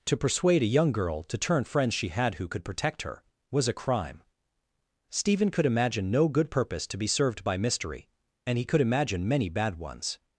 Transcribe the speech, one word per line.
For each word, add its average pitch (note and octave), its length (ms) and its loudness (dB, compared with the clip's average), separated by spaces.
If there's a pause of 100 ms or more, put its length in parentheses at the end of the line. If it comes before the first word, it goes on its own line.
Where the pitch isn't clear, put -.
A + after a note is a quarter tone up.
To C#3+ 120 0
persuade E3+ 440 2
a A#2+ 40 4
young C#3+ 260 4
girl E2+ 320 -2
to - 140 -6
turn D#3 260 0
friends C3 320 0
she - 140 -4
had G#2+ 280 -2
who F2+ 120 -6
could - 160 -8
protect - 380 -4
her, - 200 -10 (280)
was C3 180 0
a A2 40 0
crime. G2 500 -2 (880)
Stephen G3+ 400 2
could D#3 160 2
imagine A2+ 440 2
no D3+ 180 4
good D3 220 0
purpose A2 380 -2
to - 80 -8
be G#2+ 100 -2
served C3 380 0
by G2 120 0
mystery, F#2 520 -4 (380)
and B2 120 0
he B2 60 -2
could D#3+ 160 2
imagine A#2 480 0
many B2+ 200 2
bad G2 300 -2
ones. C2 400 -10 (200)